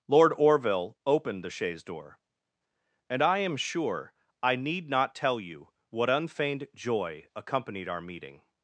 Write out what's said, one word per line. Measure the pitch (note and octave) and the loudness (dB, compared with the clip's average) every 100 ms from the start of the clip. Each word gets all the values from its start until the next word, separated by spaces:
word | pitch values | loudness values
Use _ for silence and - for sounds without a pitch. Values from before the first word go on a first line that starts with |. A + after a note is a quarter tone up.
| - | 6
Lord | D3 D#3+ - | 8 8 8
Orville | D3+ D3+ A#2+ F#2+ F2+ _ | 6 6 4 0 -2 _
opened | C#3 D#3 C#3+ G2 | 0 0 0 -8
the | F2 | -8
chaise | - F2+ F2 | -4 -4 -6
door; | - D#2+ D2+ - _ _ _ _ _ _ _ _ _ | -12 -14 -14 -20 _ _ _ _ _ _ _ _ _
and | B2+ | 0
I | D#3 G3 | 2 2
am | F#3+ C#3 | -2 -4
sure | - F3 C#3 E2 C2+ _ _ _ | -4 -2 -2 -4 -8 _ _ _
I | B2 | -2
need | B2+ C#3 F3+ D#3 | 0 -2 -6 -2
not | C3 C3 | -2 -2
tell | - C3+ A#2+ | -2 -2 -2
you | F2+ D2+ - _ _ | -8 -14 -18 _ _
what | A2+ A#2+ | -2 2
unfeigned | C#3 D#3+ - C#3+ C#3 C#3 | 2 -2 -4 -4 -4 -10
joy | - A#2+ A2 F2 D#2 _ | -8 -2 -2 -2 -8 _
accompanied | G#2+ - C3+ A#2 G2 F2+ | -16 -4 -4 -4 -10 -8
our | F2 | -8
meeting. | F2 F2 D2 C#2 _ _ | -8 -14 -16 -20 _ _